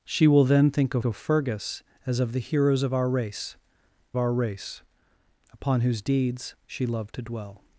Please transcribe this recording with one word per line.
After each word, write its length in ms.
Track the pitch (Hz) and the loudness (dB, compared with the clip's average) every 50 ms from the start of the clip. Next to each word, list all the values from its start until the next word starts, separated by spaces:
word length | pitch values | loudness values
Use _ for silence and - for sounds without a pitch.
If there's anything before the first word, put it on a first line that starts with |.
| _ | _
She 220 | - - - 160 | -8 2 4 6
will 180 | 151 143 143 135 | 6 8 6 6
then 260 | 127 139 143 143 147 | 6 6 6 6 4
think 220 | 139 147 139 123 - | 4 2 0 0 0
of 120 | 123 - | -2 -2
of 120 | 120 104 | -2 -4
Fergus 680 | - - - 156 156 143 123 110 101 - - - - _ _ _ _ _ | -4 -2 -2 -2 0 0 -2 -6 -6 -8 -12 -12 -12 _ _ _ _ _
as 140 | 131 123 120 | -4 -2 -2
of 140 | 127 113 117 | -2 -2 -2
the 60 | 131 | -6
heroes 440 | 113 - 156 147 143 143 139 131 135 | -4 -2 0 2 2 2 2 0 0
of 100 | 127 131 | -2 -2
our 160 | 131 127 127 | -2 0 0
race 480 | 127 127 117 104 101 - - - - _ _ _ _ _ _ _ _ _ _ _ - | 0 -2 -2 -4 -8 -10 -14 -14 -16 _ _ _ _ _ _ _ _ _ _ _ -4
our 160 | 123 123 120 120 | -2 0 0 0
race, 500 | 123 120 110 98 98 - - - - _ _ _ _ _ _ _ _ _ _ _ _ _ _ | 0 0 -2 -4 -8 -12 -14 -16 -16 _ _ _ _ _ _ _ _ _ _ _ _ _ _
upon 300 | - - - 139 131 123 | -20 -6 -2 0 0 2
whose 200 | 117 123 120 107 | 2 0 0 -2
deeds 520 | - - 135 135 131 123 123 127 - - - _ _ | -2 0 0 2 0 0 -2 -6 -12 -16 -16 _ _
she 200 | _ - - 131 | _ -6 -4 -2
loved 280 | 117 113 113 107 107 - | -2 -2 -4 -6 -8 -10
to 60 | - | -12
dwell.' 400 | 120 113 117 113 104 101 101 120 _ _ _ | -10 -8 -8 -8 -8 -12 -14 -20 _ _ _